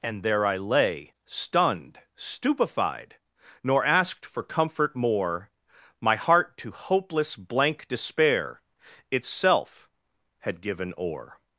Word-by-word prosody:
And 110 Hz, -4 st, -6 dB
there 105 Hz, -1 st, +2 dB
I 100 Hz, -2 st, +1 dB
lay, 95 Hz, +1 st, +1 dB
stunned, -, -, 0 dB, 0.2 s
stupefied, -, -, -1 dB, 0.5 s
Nor 135 Hz, +2 st, +3 dB
asked 185 Hz, -2 st, +3 dB
for -, -, -7 dB
comfort 160 Hz, -2 st, -1 dB
more; 105 Hz, -6 st, -1 dB, 0.5 s
My 110 Hz, 0 st, +4 dB
heart 170 Hz, +9 st, +3 dB
to -, -, -11 dB
hopeless, 175 Hz, -5 st, -1 dB
blank 135 Hz, -, 0 dB
despair 150 Hz, +5 st, +1 dB, 0.5 s
Itself -, -, +1 dB, 0.5 s
had 85 Hz, -, -6 dB
given 95 Hz, -3 st, -5 dB
o'er. 85 Hz, -3 st, -8 dB
120 Hz, 110 wpm, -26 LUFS, 100-155 Hz, 0.5 s, My